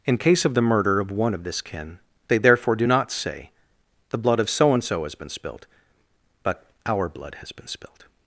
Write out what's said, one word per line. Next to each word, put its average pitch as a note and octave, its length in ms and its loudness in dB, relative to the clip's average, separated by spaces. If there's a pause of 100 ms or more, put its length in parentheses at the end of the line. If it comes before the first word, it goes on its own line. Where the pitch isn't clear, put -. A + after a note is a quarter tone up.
In B2 120 2
case E3+ 280 2
of C3+ 100 0
the B2 60 4
murder G2+ 380 2
of G2 120 -4
one G#2+ 220 0
of E2+ 100 -8
this F2 180 -8
kin D#2+ 380 -14 (280)
they A#2+ 100 2
therefore A#2+ 380 4
do A2+ 120 0
not B2+ 260 2
say: - 400 -10 (600)
the A#2 60 -4
blood A#2 220 2
of A2 100 0
so D3 240 4
and B2 120 2
so E2+ 200 -4
has D2+ 120 -8
been D2 140 -16
spilt, - 360 -12 (800)
but - 220 -4 (200)
our G2 220 -2
blood C#2+ 320 -12
has - 120 -18
been - 160 -18
spilt. - 400 -18 (180)